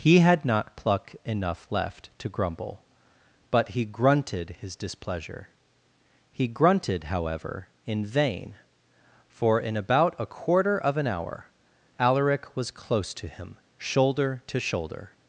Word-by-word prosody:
He 165 Hz, +3 st, +9 dB
had 175 Hz, -3 st, +7 dB
not 110 Hz, -4 st, 0 dB
pluck -, -, -1 dB
enough 90 Hz, -7 st, -4 dB
left -, -, -4 dB
to -, -, -6 dB
grumble: 85 Hz, -2 st, -5 dB, 0.7 s
but -, -, +4 dB
he 120 Hz, -2 st, -2 dB
grunted 105 Hz, -, +1 dB
his 95 Hz, -4 st, -10 dB
displeasure. -, -, -8 dB, 0.8 s
He 130 Hz, -, -1 dB
grunted, 130 Hz, -, +3 dB
however, 80 Hz, -1 st, -5 dB, 0.2 s
in 105 Hz, -1 st, -2 dB
vain; 135 Hz, +6 st, -1 dB, 0.7 s
for 115 Hz, -1 st, +2 dB
in 110 Hz, -2 st, -4 dB
about 135 Hz, -, +3 dB
a -, -, -4 dB
quarter 190 Hz, +4 st, +2 dB
of 140 Hz, -4 st, 0 dB
an 150 Hz, -3 st, 0 dB
hour 90 Hz, -9 st, -5 dB, 0.5 s
Alaric 140 Hz, +3 st, +3 dB
was 125 Hz, -2 st, -3 dB
close 110 Hz, -6 st, -2 dB
to -, -, -9 dB
him, -, -, -15 dB, 0.2 s
shoulder 135 Hz, -1 st, +1 dB
to 130 Hz, -, -3 dB
shoulder. 85 Hz, -9 st, -4 dB
120 Hz, 135 wpm, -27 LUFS, 100-140 Hz, 0.8 s, He